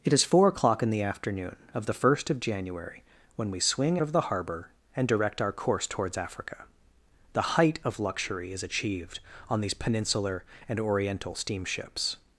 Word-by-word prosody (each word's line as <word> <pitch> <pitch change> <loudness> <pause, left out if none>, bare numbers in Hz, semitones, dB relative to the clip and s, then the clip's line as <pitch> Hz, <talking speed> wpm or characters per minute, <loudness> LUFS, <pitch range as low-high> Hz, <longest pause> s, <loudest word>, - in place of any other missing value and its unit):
It 150 - +3
is 140 - +9
four 185 +3 +8
o'clock 115 - +3
in 120 - +2
the 105 -1 0
afternoon 100 -2 -5 0.2
of - - -3
the - - -1
first 140 +4 +3
of - - -1
January 95 -7 -6 0.3
when 110 -3 -3
we 90 - -6
swing 150 - +3
of 155 -1 0
the 170 -3 +3
harbor 85 -4 -4 0.3
and 130 -1 +1
direct 105 -2 +1
our 100 - 0
course - - -1
towards - - -4
Africa. - - -7 0.7
The - - 0
height 165 -1 +5
of 120 - -2
luxury 95 -2 -3
is 95 - -5
achieved 95 -6 -3 0.3
on 110 -1 0
these 100 - -1
Peninsular 105 -5 -1 0.2
and 115 - -3
Oriental 100 -4 -1
steamships. 95 -5 -3
105 Hz, 175 wpm, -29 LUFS, 95-120 Hz, 0.7 s, is